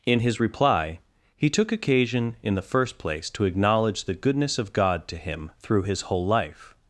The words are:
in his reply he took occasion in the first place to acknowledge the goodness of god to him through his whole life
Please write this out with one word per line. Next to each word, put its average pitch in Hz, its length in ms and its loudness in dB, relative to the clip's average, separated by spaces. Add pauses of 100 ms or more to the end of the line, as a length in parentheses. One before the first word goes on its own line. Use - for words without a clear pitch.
in 123 160 4
his 117 200 0
reply 107 600 0 (360)
he 151 140 0
took 214 220 0
occasion 123 680 0
in 101 140 0
the 95 60 -2
first 127 360 -2
place 80 340 -6
to - 120 -2
acknowledge 104 600 2
the 98 100 -4
goodness 139 440 -2
of 110 140 -6
god 92 360 0
to 85 100 -12
him 80 420 -8
through 101 240 2
his 98 200 -2
whole 90 240 -2
life 95 500 -4 (140)